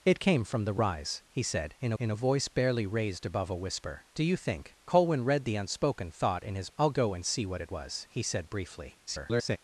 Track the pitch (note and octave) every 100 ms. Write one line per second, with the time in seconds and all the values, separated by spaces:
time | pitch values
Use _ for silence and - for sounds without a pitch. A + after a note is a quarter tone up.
0 | F#3+ F3+ G3+ D3+ G2+ A#2+ G#2 G2+ G#2+ D#2+
1 | D2 - - - - G2 D2+ - B2 A2+
2 | A#2 G#2 C3 C#3 - - B2+ A#2+ G2+ A2+
3 | G#2+ F2 G#2 G2 F#2 F2 F#2 - - C#2
4 | - - D#3+ F3+ - E2 - - - F3+
5 | E3+ D3 A#2+ C#3+ B2+ G#2 F#2+ - D3 -
6 | F2 - A#2 G#2 - G2 F2+ - D3+ C3+
7 | A2+ F2+ F2+ - G2 F2+ E2+ F2 C2 -
8 | - B2 - G2+ D#2+ G#2 F2+ - E2+ -
9 | - D#2 C#2 A#2+ - G#2